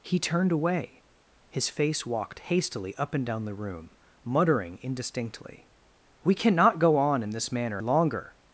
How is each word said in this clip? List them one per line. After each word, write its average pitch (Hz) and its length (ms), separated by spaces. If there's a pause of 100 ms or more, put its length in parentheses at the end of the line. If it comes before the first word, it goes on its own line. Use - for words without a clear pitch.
He 180 180
turned 175 320
away 165 500 (480)
his - 200
face 151 360
walked 113 340
hastily 120 560
up - 180
and 139 120
down 110 200
the 104 80
room, 95 440 (260)
muttering 123 580
indistinctly, - 880 (560)
"We 190 100
cannot 190 460
go 160 180
on 139 240
in 104 100
this 113 200
manner 113 320
longer!" 127 560 (200)